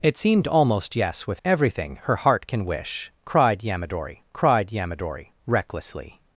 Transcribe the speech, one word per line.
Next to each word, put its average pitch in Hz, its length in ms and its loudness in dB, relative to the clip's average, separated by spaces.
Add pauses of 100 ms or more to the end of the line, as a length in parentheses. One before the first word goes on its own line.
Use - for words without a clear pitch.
It 156 160 2
seemed 214 300 2
almost 127 480 2
yes 98 320 -2
with. 98 180 -6
"Everything 127 580 0
her 123 140 0
heart 127 300 2
can 107 180 -4
wish!" - 460 -6 (140)
cried 117 360 4
Yamadori 87 640 -6 (100)
cried 113 360 2
Yamadori, 87 640 -6 (140)
recklessly. - 720 -4 (160)